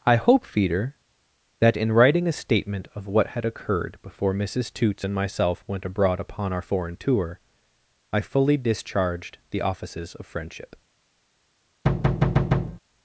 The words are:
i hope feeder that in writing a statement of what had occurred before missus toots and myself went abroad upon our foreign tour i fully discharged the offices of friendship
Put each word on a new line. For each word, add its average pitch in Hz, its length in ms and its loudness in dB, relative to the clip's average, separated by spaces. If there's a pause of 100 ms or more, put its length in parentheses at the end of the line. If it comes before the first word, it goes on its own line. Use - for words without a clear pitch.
i 123 120 6
hope 247 300 4
feeder 98 520 0 (640)
that 113 180 4
in 110 140 0
writing 143 360 6
a 170 40 0
statement 101 640 -2
of 98 100 -8
what 101 220 2
had 113 180 -6
occurred 90 560 -4
before 95 320 -2
missus 101 380 -4
toots - 340 -2
and 98 100 -4
myself 95 540 -2
went 98 160 -6
abroad 95 380 0
upon 95 320 -6
our 90 80 -4
foreign 87 340 -4
tour 90 460 -2 (680)
i 104 100 0
fully 139 340 2
discharged 98 840 -4 (100)
the 98 120 -4
offices 90 540 -6
of - 100 -14
friendship - 520 -12 (2250)